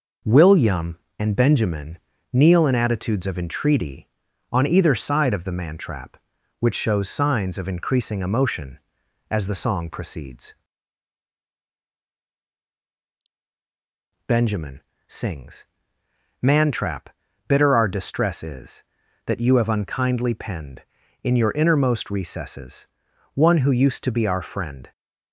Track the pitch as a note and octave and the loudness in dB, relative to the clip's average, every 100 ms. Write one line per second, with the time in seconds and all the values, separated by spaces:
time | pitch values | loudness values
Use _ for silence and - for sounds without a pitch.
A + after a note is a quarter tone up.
0 | _ _ - B2 F#3 G3 A2 F2+ E2+ E2 | _ _ 4 8 8 8 4 2 -4 -8
1 | _ - G#2+ G#2 C3 D3 G2+ D#2 C#2+ E2+ | _ -4 -2 2 4 4 2 -2 -8 -14
2 | _ _ _ B2 D#3 F3 D3+ B2 A#2+ A#2 | _ _ _ 4 6 6 4 2 0 0
3 | - G#2 F#2+ F2+ E2+ - D3 C#3+ D#2 C2 | -2 -2 -2 -4 -6 -2 0 0 -2 -8
4 | - _ _ _ _ B2 C#3 F#3 E3 B2+ | -18 _ _ _ _ -2 2 4 4 2
5 | - D3 C#3+ G2 F#2 F2+ E2 D#2 - C#2+ | 0 0 0 0 -4 -6 -6 -8 -10 -10
6 | B1 _ _ _ _ _ A#2 - - G#2 | -12 _ _ _ _ _ -2 0 0 0
7 | G2 - D3 B2 F#2+ F2+ F2+ F2+ - C3 | 0 -2 0 0 -2 -4 -4 -6 -2 -2
8 | - G2+ F#2 A2+ C3+ - C2+ - _ _ | 0 -4 -2 0 0 -2 -10 -14 _ _
9 | _ _ _ A2 G2 G2 B2 F#2 E2 - | _ _ _ -4 -2 -2 -2 -2 -4 -8
10 | E2+ D#2+ C2+ B1+ - - _ _ _ _ | -8 -8 -10 -12 -16 -16 _ _ _ _
11 | _ _ _ _ _ _ _ _ _ _ | _ _ _ _ _ _ _ _ _ _
12 | _ _ _ _ _ _ _ _ _ _ | _ _ _ _ _ _ _ _ _ _
13 | _ _ _ _ _ _ _ _ _ _ | _ _ _ _ _ _ _ _ _ _
14 | _ _ - A#2+ A#2 G2 D2 C2+ _ _ | _ _ 0 0 2 -2 -6 -14 _ _
15 | _ - A2 D2+ C2 - - _ _ _ | _ -4 -4 -6 -12 -18 -20 _ _ _
16 | _ _ _ _ B2+ D3+ D#3 - F#2 C#2+ | _ _ _ _ 0 2 2 0 -4 -6
17 | - _ _ _ _ C#3 C#3+ B2 A2 G2 | -12 _ _ _ _ 2 4 4 2 -2
18 | - - G#2+ - E2 C2+ - - _ _ | -4 -2 -2 -2 -6 -10 -12 -14 _ _
19 | _ _ - A2 A#2+ B2+ A2 G#2+ G2+ - | _ _ -6 -2 2 2 2 -2 -2 -2
20 | B2+ B2 B2 A2+ - E2+ C#2+ B1+ _ _ | -2 0 -2 -4 -6 -8 -8 -14 _ _
21 | _ _ B2 B2 A2 - E3 D3+ C3 A#2 | _ _ 0 2 2 2 2 2 2 0
22 | - G2+ F2+ F2+ C#2+ - C2 - - _ | -2 -4 -4 -6 -8 -8 -10 -12 -14 _
23 | _ _ _ - E3 E3+ C3+ B2 C3+ - | _ _ _ 2 2 4 2 2 2 2
24 | - A2+ G#2 F#2 - G2+ E2 C2+ - _ | -2 -2 0 -2 -4 -8 -8 -10 -16 _
25 | _ _ _ | _ _ _